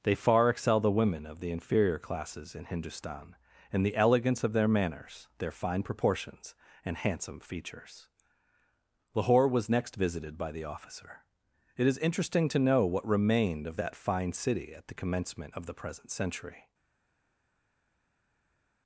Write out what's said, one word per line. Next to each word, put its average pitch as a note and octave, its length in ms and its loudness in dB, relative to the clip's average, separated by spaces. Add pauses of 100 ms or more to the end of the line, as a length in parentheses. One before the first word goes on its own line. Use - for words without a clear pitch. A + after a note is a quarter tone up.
They G2+ 120 2
far A#2 340 4
excel A2+ 300 2
the G#2 120 4
women G2 340 2
of D#2 140 -12
the E2+ 120 -4
inferior E2+ 480 2
classes D#2 560 -8
in D#2+ 100 -10
Hindustan D#2+ 720 -8 (360)
in F#2+ 120 2
the G#2 120 0
elegance A#2+ 480 4
of A2 100 -2
their A2 140 4
manners, F#2 600 0 (100)
their E2 140 -4
fine F#2 320 -2
proportions, - 720 -2 (280)
and E2+ 140 -4
handsome D#2 420 -4
features." - 720 -14 (1040)
Lahore B2 340 6
was B2 240 0
next A#2+ 260 0
visited E2 420 -2
by D#2+ 140 -6
the D#2+ 120 -8
officer. - 600 -14 (520)
It B2+ 100 2
is C3 100 2
interesting E3 520 0
to C#3+ 100 0
know C3 260 4
what F2+ 200 -2
remained G#2 600 2
of E2 140 -6
that F2 180 -4
fine F#2 380 -2
city D#2 400 -4
at D2+ 140 -18
the - 60 -14
commencement F2 600 -6
of F2 120 -10
the E2 80 -12
present - 360 -12
century. - 580 -8 (2250)